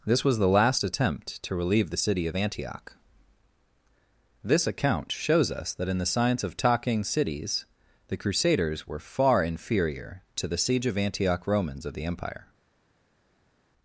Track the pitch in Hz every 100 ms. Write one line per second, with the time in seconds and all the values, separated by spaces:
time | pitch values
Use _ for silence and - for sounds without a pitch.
0 | - 120 143 113 95 98 117 127 98 -
1 | 120 - - - - 90 87 107 87 85
2 | - 92 82 90 104 - 64 - - -
3 | _ _ _ _ _ _ _ _ _ _
4 | _ _ _ _ 104 165 - - 143 85
5 | - - - 165 98 65 - - 92 92
6 | 90 120 120 123 90 - 123 120 - 110
7 | 101 - 135 73 107 - - _ _ _
8 | _ 92 104 95 170 139 80 78 - 76
9 | - - 135 110 82 82 - 107 80 67
10 | 53 95 _ - 85 98 - 127 123 98
11 | 101 - 92 87 98 104 85 69 73 78
12 | 80 87 - - - _ _ _ _ _
13 | _ _ _ _ _ _ _ _